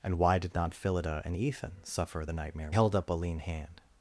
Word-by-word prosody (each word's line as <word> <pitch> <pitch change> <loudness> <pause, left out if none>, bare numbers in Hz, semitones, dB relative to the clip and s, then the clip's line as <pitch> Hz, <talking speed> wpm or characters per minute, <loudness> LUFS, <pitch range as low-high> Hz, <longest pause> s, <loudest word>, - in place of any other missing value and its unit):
And 90 -2 0
why 90 +1 +7
did 90 0 -6
not 85 -1 +1
Phillida 85 -5 -1
and 85 - -3
Ethan 100 - -3
suffer 80 -1 -3
the 80 +1 -5
nightmare 80 -1 -6
held 110 0 +6
up 95 -4 +2
a 90 - +1
lean 85 -1 -2
hand. 80 +1 -8
85 Hz, 225 wpm, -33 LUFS, 80-95 Hz, -, why